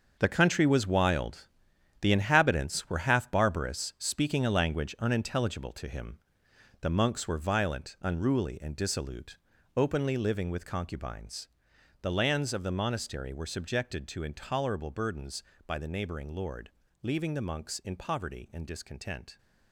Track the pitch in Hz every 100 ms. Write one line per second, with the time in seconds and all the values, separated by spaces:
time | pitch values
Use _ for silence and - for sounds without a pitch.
0 | _ _ 190 - 175 - 143 135 101 92
1 | 92 78 58 - - _ _ _ _ _
2 | 104 101 101 151 151 82 69 - - 82
3 | 131 123 - 95 110 82 64 - - _
4 | - - 147 143 123 98 82 78 73 -
5 | 117 117 110 131 120 - 65 - - 64
6 | 57 62 _ _ _ _ - _ 82 87
7 | 120 117 - 80 85 107 95 67 - -
8 | 92 85 117 135 78 62 78 73 98 -
9 | 69 60 - - _ _ _ - 147 151
10 | 139 131 107 104 87 87 - 92 85 80
11 | 65 53 52 - - _ _ _ _ _
12 | 92 90 127 147 135 113 92 92 110 113
13 | - 71 65 67 80 98 82 120 120 80
14 | 69 92 78 73 - 131 139 92 76 71
15 | 110 80 69 - _ _ - 78 78 92
16 | 98 80 71 82 90 62 57 _ _ _
17 | 110 151 160 147 95 80 78 - - 92
18 | - 151 87 64 - 82 80 78 - 69
19 | - 69 - - _ _ _